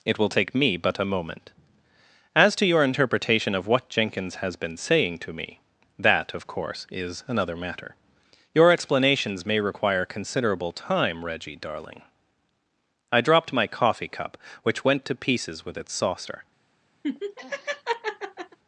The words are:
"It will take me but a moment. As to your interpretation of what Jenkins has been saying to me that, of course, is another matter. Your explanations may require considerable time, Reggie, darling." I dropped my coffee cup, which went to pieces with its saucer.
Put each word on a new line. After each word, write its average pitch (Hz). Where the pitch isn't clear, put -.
"It 110
will 104
take 104
me 123
but 90
a 101
moment. 90
As 190
to 214
your 170
interpretation 120
of 92
what 123
Jenkins 101
has 92
been 82
saying 95
to -
me -
that, 92
of -
course, -
is 90
another 95
matter. 87
Your 165
explanations 131
may 107
require 98
considerable 98
time, 101
Reggie, 80
darling." 78
I 120
dropped 156
my 113
coffee 104
cup, -
which -
went 135
to 131
pieces 98
with 85
its -
saucer. -